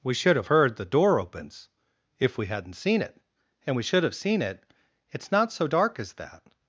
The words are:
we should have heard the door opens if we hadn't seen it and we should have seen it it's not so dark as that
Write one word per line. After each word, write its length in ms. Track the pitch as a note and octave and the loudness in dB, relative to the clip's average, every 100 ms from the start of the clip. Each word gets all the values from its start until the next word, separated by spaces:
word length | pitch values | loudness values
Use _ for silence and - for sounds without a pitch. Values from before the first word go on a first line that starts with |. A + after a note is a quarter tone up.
we 100 | C3 | -2
should 220 | B2 F3+ | 2 2
have 120 | D3 | 2
heard 320 | G2 D#3 C3+ A2 | 4 4 4 0
the 80 | |
door 340 | F#2+ C#3 G3+ C#3+ | 0 2 4 2
opens 520 | F2 E2+ D2 - - _ _ _ _ _ | -2 -12 -14 -18 -20 _ _ _ _ _
if 180 | B2+ - | -2 -2
we 100 | G2+ | -6
hadn't 280 | G#2 F#2 | -6 -8
seen 260 | F#2 F#3+ A3 | -6 -2 0
it 200 | - _ _ _ _ _ | -2 _ _ _ _ _
and 120 | - B2+ | -4 -4
we 60 | |
should 200 | A2 F#3 | 0 0
have 120 | D#3+ | 0
seen 280 | - G3 G#3+ | -4 -2 0
it 300 | G#2 F#2+ _ _ _ _ _ | -2 -6 _ _ _ _ _
it's 200 | - - | -14 -2
not 220 | G3+ A3+ | 0 0
so 140 | - | -2
dark 340 | D#3 D#3+ A3 A3+ | 0 2 0 -2
as 140 | G#2 | -12
that 420 | - D#2 - _ _ | -12 -16 -18 _ _